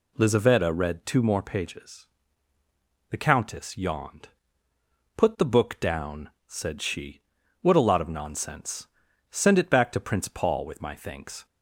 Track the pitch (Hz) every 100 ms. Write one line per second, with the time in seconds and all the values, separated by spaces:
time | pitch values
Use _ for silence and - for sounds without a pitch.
0 | _ - 110 107 117 120 85 82 87 85
1 | - 131 113 101 - 104 85 - - -
2 | _ _ _ _ _ _ _ _ _ _
3 | _ - 156 131 107 76 - - 90 76
4 | 71 78 - _ _ _ _ _ _ _
5 | _ - 220 220 147 120 - - 92 80
6 | 73 76 73 _ _ - 85 73 - -
7 | 69 - _ _ _ _ - 165 110 90
8 | 80 78 76 76 - 78 - - - _
9 | _ _ _ - 202 190 175 131 117 -
10 | - 98 - - 90 69 71 73 76 73
11 | - 69 - - - _